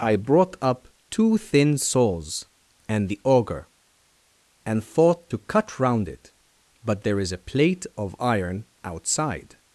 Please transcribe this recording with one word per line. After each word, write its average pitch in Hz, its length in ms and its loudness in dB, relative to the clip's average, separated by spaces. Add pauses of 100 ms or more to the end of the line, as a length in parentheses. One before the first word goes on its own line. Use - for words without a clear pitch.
I 113 120 4
brought 147 480 2
up 127 240 -2 (240)
two 220 260 2
thin 147 400 2
saws 92 680 -2 (440)
and 104 180 0
the 101 160 -4
auger, 120 460 0 (960)
and 110 180 -2
thought 170 460 2
to - 100 -6
cut - 440 -4
round 117 280 0
it; - 260 -16 (520)
but 104 180 -2
there 104 160 0
is 92 140 -2
a 90 60 -8
plate 170 480 -2 (100)
of 101 220 -6
iron 104 460 -2 (180)
outside." 92 720 -6 (180)